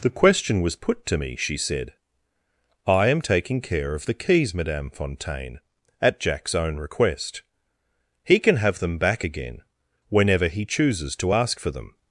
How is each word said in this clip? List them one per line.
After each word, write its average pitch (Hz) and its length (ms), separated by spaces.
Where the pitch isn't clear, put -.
"The 127 80
question 123 520
was 85 140
put - 320
to 87 100
me," 65 200
she 76 220
said. 65 340
"I 95 220
am 151 120
taking 107 400
care 73 340
of 76 120
the - 80
keys, 156 400
Madame 78 360
Fontaine, 69 720
at 120 200
Jack's - 340
own 80 240
request. - 640
He 196 160
can 208 160
have 104 240
them 85 180
back 92 280
again, 69 380
whenever 101 380
he 95 180
chooses 101 520
to 92 180
ask 120 260
for 82 120
them." 60 260